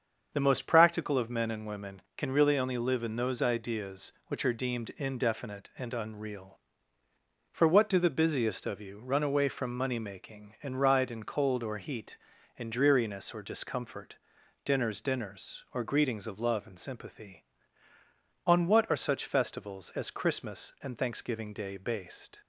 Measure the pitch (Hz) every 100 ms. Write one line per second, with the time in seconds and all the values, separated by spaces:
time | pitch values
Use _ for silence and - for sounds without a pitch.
0 | _ _ _ 147 139 131 - 165 165 165
1 | - 135 113 120 113 110 107 104 101 98
2 | _ - 131 135 147 143 127 123 123 127
3 | 113 113 127 123 127 117 113 110 98 95
4 | - _ _ 139 131 117 127 123 113 -
5 | 139 131 120 110 113 101 - - 123 120
6 | 110 104 107 101 95 - _ _ _ _
7 | _ _ _ _ _ - 160 180 214 180
8 | 170 139 160 147 113 - 117 98 101 101
9 | 123 139 147 143 139 - 123 123 131 120
10 | 107 95 - 107 104 - 139 131 135 135
11 | 127 113 104 - 139 127 113 104 104 123
12 | - - _ _ _ - 113 113 143 135
13 | 113 101 - 110 101 104 - 127 120 104
14 | 101 - _ _ _ _ - 135 117 101
15 | - 131 101 101 - - - - 117 143
16 | 139 107 107 98 120 110 101 92 - 123
17 | 107 - 104 92 _ _ _ _ _ -
18 | _ _ _ _ - 175 170 220 214 151
19 | - 135 - 139 123 - 104 95 - -
20 | 120 - 175 - 110 101 - _ 139 117
21 | 123 113 - 113 107 104 98 98 95 110
22 | 90 - - -